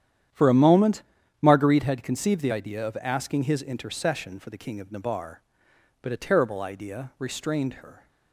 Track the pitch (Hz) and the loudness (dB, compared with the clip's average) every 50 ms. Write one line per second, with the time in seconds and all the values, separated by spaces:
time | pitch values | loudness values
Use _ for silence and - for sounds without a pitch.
0 | _ _ _ _ _ _ _ - 151 135 123 131 143 156 170 190 208 214 202 - | _ _ _ _ _ _ _ 4 4 6 6 6 8 8 8 6 6 2 0 -4
1 | _ _ _ _ _ _ _ _ - 147 147 143 143 143 147 147 131 143 135 127 | _ _ _ _ _ _ _ _ 6 6 6 8 6 4 4 2 2 0 -4 -4
2 | - - 127 - - 208 202 170 143 127 120 107 98 104 101 107 113 110 110 - | -4 -6 -6 -2 0 -2 0 0 0 -4 -4 -4 -6 -10 -10 -8 -8 -8 -8 -6
3 | - 127 127 139 - - - 143 135 139 151 135 - - 127 117 - 107 - - | -4 -4 -4 -4 -4 -4 -4 -2 0 0 -2 -2 -4 -8 -10 -10 -10 -12 -10 -4
4 | - 170 139 - - 98 92 95 - 110 107 101 - - 110 101 92 95 107 101 | -4 -4 -4 -4 -10 -14 -16 -16 -14 -16 -16 -12 -12 -10 -10 -10 -12 -12 -14 -8
5 | 95 120 113 92 85 80 - _ _ _ _ _ _ _ _ _ _ _ _ _ | -6 -6 -6 -6 -8 -12 -18 _ _ _ _ _ _ _ _ _ _ _ _ _
6 | - 123 120 - - - 202 175 131 110 107 95 98 95 101 98 107 101 98 117 | -8 -8 -8 -8 -2 2 2 2 2 2 -2 -8 -8 -8 -10 -12 -12 -12 -10 -12
7 | 135 127 _ _ 135 123 - - - 156 156 151 135 127 120 - - - - - | -12 -14 _ _ -10 -10 -10 -8 -6 -4 -4 -2 -4 -6 -8 -12 -20 -20 -20 -20
8 | _ _ _ _ _ _ | _ _ _ _ _ _